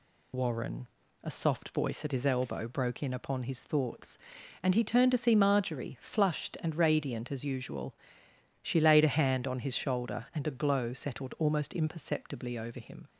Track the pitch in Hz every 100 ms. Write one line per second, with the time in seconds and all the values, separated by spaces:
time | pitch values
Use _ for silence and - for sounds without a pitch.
0 | _ _ _ 127 123 117 113 113 123 _
1 | _ _ 156 - 151 131 - - 135 131
2 | 151 127 135 127 127 - 117 139 123 120
3 | 135 127 - 131 120 131 - 147 127 -
4 | - - - - - - 190 185 220 247
5 | 254 247 - 220 202 202 190 143 - 135
6 | - - 196 156 - - 165 151 160 156
7 | 143 113 117 135 139 131 - 143 127 _
8 | - - - _ _ _ - 165 156 156
9 | 151 151 135 131 131 127 123 - - 127
10 | 120 110 110 151 139 127 147 139 120 127
11 | 143 - 135 - 151 151 147 - 156 -
12 | - - - 131 123 120 117 120 - -
13 | 131